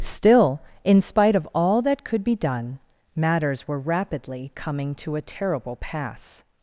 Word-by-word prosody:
Still, 205 - +5 0.2
in 195 +1 +7
spite 210 +2 +4
of 190 - 0
all 185 +9 +3
that 280 +1 0
could 225 -3 -3
be 235 +2 0
done, 130 -5 -4 0.4
matters 160 -5 0
were 145 -2 -4
rapidly 140 -5 -5
coming 145 -2 -6
to 150 +2 -6
a - - -3
terrible 150 - -5
pass. - - -9
160 Hz, 155 wpm, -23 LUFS, 140-200 Hz, 0.4 s, in